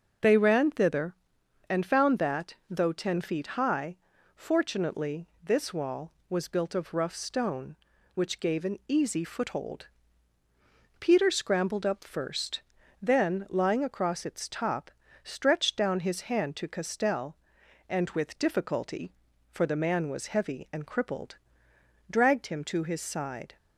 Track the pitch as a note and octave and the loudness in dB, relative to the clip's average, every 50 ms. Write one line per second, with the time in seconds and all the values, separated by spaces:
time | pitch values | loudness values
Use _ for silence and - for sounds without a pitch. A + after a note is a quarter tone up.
0 | _ _ _ _ - A3 G#3+ G#3+ G#3 G#3+ G#3+ A#3+ C#4+ D#4 - - G3+ E3+ - C#3+ | _ _ _ _ 6 8 8 8 8 6 6 6 4 4 4 4 2 2 4 0
1 | D3+ F3 - _ _ _ _ _ _ _ _ _ _ _ F#3 F#3 F#3 - C4+ C4+ | -4 -4 -8 _ _ _ _ _ _ _ _ _ _ _ 0 0 2 2 4 4
2 | C#4 C#4+ C4+ F#3 E3+ C#3+ C#3 D3+ E3+ - - _ _ _ F3+ F3 F3 E3 E3 - | 6 4 4 2 2 0 0 -2 -6 -8 -18 _ _ _ 0 0 2 0 0 -2
3 | - G3+ F3+ F3 F3+ - F3+ D3+ C#3+ - - - C4 B3+ F3+ C#3 C#3+ D#3+ F3+ _ | -2 -2 -2 -2 -2 -2 -4 -4 -4 -6 -4 -2 0 0 0 -2 -2 -8 -10 _
4 | _ _ _ _ _ _ _ _ - - D#4+ E4 D#4+ - - G3+ F3+ D#3 - - | _ _ _ _ _ _ _ _ -2 2 2 2 2 0 -2 -2 -2 -2 -2 -4
5 | D3+ D3 D3 E3 E3+ _ _ _ - E3 A3 D4 - - - E3 C#3+ C3+ B2+ C3 | -4 -4 -4 -6 -10 _ _ _ 0 0 0 0 0 -2 -4 -4 -4 -4 -6 -8
6 | D3+ - _ _ _ _ F3+ F3 D#3+ - - F3+ E3 E3 - F#3 E3 - - E3 | -10 -14 _ _ _ _ -4 -4 -4 -2 -2 -2 -2 0 -4 -4 -4 -2 -2 -2
7 | E3 E3+ - - - - - B3+ B3 G#3 C#3 C3 C3 C#3 D#3 _ _ _ _ _ | -2 -2 -4 -10 -12 -6 -4 -2 -2 -2 -2 -4 -8 -12 -16 _ _ _ _ _
8 | _ _ _ F#3 F3+ F3+ - _ - E3+ D#3+ D#3+ E3 F#3+ G3+ - _ - C4+ D4+ | _ _ _ -4 -2 -2 -2 _ 0 0 0 0 -2 -4 -6 -6 _ 0 2 2
9 | D4+ A3+ - E3 E3 - - - A#3+ - - D3+ - - - - - - _ _ | 2 2 0 -4 -4 -4 -4 -6 -6 -4 -4 -6 -6 -6 -10 -12 -14 -20 _ _
10 | _ _ _ _ _ _ _ _ _ _ _ _ _ _ _ _ _ _ _ _ | _ _ _ _ _ _ _ _ _ _ _ _ _ _ _ _ _ _ _ _
11 | - - E4+ F4+ F#4+ F#4+ - - - - G3 F3+ F#3 F#3+ G#3 G#3 G3 G3 G3+ _ | 4 6 6 6 6 4 0 0 0 0 0 2 2 0 -2 -2 -2 -2 -4 _
12 | - - - - C3 - - - - - - - _ _ _ _ _ _ _ _ | -8 -8 -6 -6 -6 -4 -6 -8 -6 -6 -10 -14 _ _ _ _ _ _ _ _
13 | G3 F#3+ B3+ C4+ G3+ E3+ F3+ G3 G3 - - F#3 F#3 F#3+ G#3 B3 C#4+ B3+ - - | 0 2 4 4 4 2 0 -2 -4 -2 0 2 2 2 2 2 0 -4 -2 -2
14 | F#3+ F3 E3+ - - E3+ _ - - - - - A#3 G#3 C3 B2 - - _ _ | 0 0 0 -2 -6 -10 _ -8 -12 -10 -6 -4 -2 -2 -2 -4 -6 -12 _ _
15 | _ _ - - _ - - - - C4+ D#4+ - - - - - G#3 G3 F#3 F#3 | _ _ -20 -20 _ -16 -12 0 4 4 4 4 2 -2 0 2 2 2 2 0
16 | E3 F#3+ F3+ - - - B3 A3 E3 C#3+ D3 - - D#3 - F#3 E3 - - - | 0 -2 -4 -4 -4 -2 0 0 0 -2 -4 -8 -8 -8 -6 -8 -8 -8 -4 -2
17 | G#3+ G#3+ F#3 B2+ B2+ D3 - _ _ _ _ _ _ _ - _ _ - - F#3 | 0 0 0 -2 -4 -8 -10 _ _ _ _ _ _ _ -20 _ _ -2 0 0
18 | F3+ - - D#3+ D3+ - - _ C#4 D#4+ - F#3+ - - D#3 A#2 - - - - | 0 0 0 -4 -4 -4 -2 _ -2 0 2 0 -2 0 -4 -4 -4 -6 -8 -10
19 | - - _ _ _ _ _ _ _ _ _ - F3 D3+ D3+ D3+ D#3+ E3 F3+ F3 | -10 -12 _ _ _ _ _ _ _ _ _ -2 0 0 2 0 0 0 0 0
20 | D#3+ C#3+ C3+ C3 - - - G#3+ G3+ - C3+ B2+ - _ - D#3 D3 - - B3 | 0 -2 -4 -6 -8 -2 -2 -2 -2 -2 -8 -10 -10 _ -10 -10 -10 -4 -4 -4
21 | B3 - C#3 - - - - _ _ _ _ _ _ _ _ _ _ _ _ _ | -2 -2 -6 -8 -8 -12 -16 _ _ _ _ _ _ _ _ _ _ _ _ _
22 | _ - F3+ A3 A#3+ C4+ C#4+ A#3+ - - E3+ D3+ D3 - - E3+ D#3+ D#3 E3+ D#3 | _ -2 2 4 6 6 6 4 0 -6 -6 -6 -6 -2 -2 -2 -2 -2 -4 -4
23 | - - - E3 C#3+ C3+ B2+ A#2+ - - - _ _ _ _ | -6 -6 -6 -6 -6 -6 -8 -10 -12 -14 -18 _ _ _ _